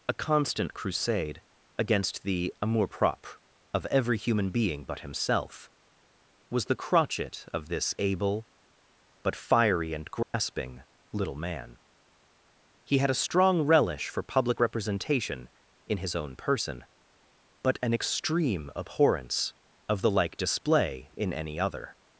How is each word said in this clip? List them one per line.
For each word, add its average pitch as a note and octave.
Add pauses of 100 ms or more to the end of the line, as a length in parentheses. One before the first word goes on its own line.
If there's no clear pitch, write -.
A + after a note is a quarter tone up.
A B2
constant C#3+
crusade F#2 (360)
against G#2
the F2+
"amour A2
propre" - (340)
of F#2
every A#2+
human G#2+
being F2+
but D2
himself, D2+ (800)
was A#2+
the -
crotchet -
of D#2
this E2
able, G2+ (760)
but F#2
fiery F#2
and D#2
grasping C2 (300)
little F2
man. C#2+ (1040)
He C#3
had C3+
a -
strong F#3
relish C3+
for -
public B2
representation G#2 (360)
in G#2
his F2+
own D2
person, D2 (760)
but C3
an A#2
extreme A#2
abhorrence E2+ (340)
of G2+
the A#2
like F#2+
display F2+
in F#2+
any D#2
other. D#2+ (240)